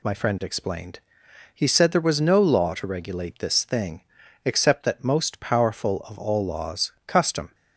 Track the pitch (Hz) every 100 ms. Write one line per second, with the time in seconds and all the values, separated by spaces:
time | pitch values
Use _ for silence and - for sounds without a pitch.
0 | 107 101 110 98 92 - 98 85 87 -
1 | _ _ _ - - _ 139 - 170 170
2 | 165 147 151 196 190 110 85 87 95 92
3 | 87 90 87 - 90 - - 120 95 92
4 | _ _ - _ 131 - - 143 - -
5 | 127 147 - - - 120 113 - 107 98
6 | - 101 104 107 95 80 80 82 - _
7 | - 110 - - - _ _